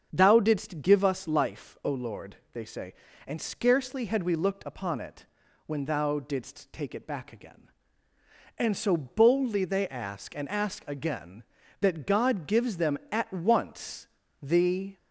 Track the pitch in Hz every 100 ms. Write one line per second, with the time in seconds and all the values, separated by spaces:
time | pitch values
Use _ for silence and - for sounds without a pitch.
0 | _ 147 190 226 208 208 - 165 170 196
1 | 190 185 - 151 127 101 - _ 151 135
2 | 120 101 98 - _ 120 110 120 92 -
3 | - - - 160 - - 240 262 262 269
4 | 208 214 175 160 190 196 147 - 185 131
5 | 85 - - _ _ _ - 151 139 151
6 | 151 147 139 139 - - - - 143 117
7 | - 139 - 107 80 - - _ _ _
8 | _ _ _ - - - 233 202 208 170
9 | 131 - 233 277 254 202 175 190 202 131
10 | 101 101 - 151 143 208 208 - - 147
11 | 160 117 82 98 - _ _ _ 196 165
12 | 135 202 247 202 147 220 240 170 160 143
13 | - 220 - 185 175 220 90 - - -
14 | - _ _ _ 139 175 180 185 196 196
15 | _